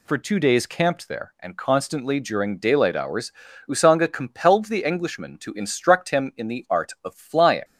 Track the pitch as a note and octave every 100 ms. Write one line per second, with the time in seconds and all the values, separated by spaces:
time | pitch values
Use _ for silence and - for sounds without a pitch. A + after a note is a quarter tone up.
0 | - C#3+ - G#3 D3 B2 - - E3+ E3+
1 | - - - _ F#2 F2+ - C3+ - D#3
2 | B2 C#3 A2 G#2+ G2+ F#2+ A2 C#3+ G2+ D#2
3 | C2+ F#2+ - - - - - C3+ E3 D#3+
4 | D#3+ - C3 - F3 G#3 G#3 G#3+ D3+ F3
5 | E3+ - D2 D2 - G#2 G2+ - - F3+
6 | - C#3 C3+ - A2 A#2+ - F2+ - -
7 | F#2 - - D#3 E3+ F#2 -